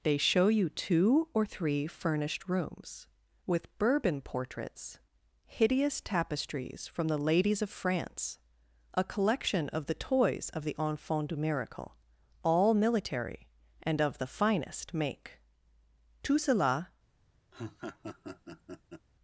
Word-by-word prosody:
They 150 -2 +3
show 180 +6 +5
you 210 -5 +4
two 205 - +3
or 220 -1 +3
three 150 -8 -1
furnished 155 0 -3
rooms, 180 -3 -4 0.4
with 170 -2 -2
Bourbon 215 - +2
portraits, 130 -1 -8 0.5
hideous 265 +5 +2
tapestries 150 -7 -3
from 165 -2 -3
the 155 -1 +1
ladies 180 +8 +3
of 210 - -1
France, 185 - -3 0.6
a 185 - +1
collection 200 - 0
of 155 -2 -4
the 160 - -1
toys 255 - +1
of 155 -2 -6
the 150 - -3
enfant 155 0 -2
du 165 - -5
miracle, 150 -3 -4 0.5
all 180 +7 +5
military 205 - 0 0.3
and 155 -1 0
of 145 -2 0
the 130 - -3
finest 195 +2 -1
make. 145 - -4 0.8
"Tout 295 +2 +2
cela 185 - +2
170 Hz, 115 wpm, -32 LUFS, 150-210 Hz, 0.8 s, show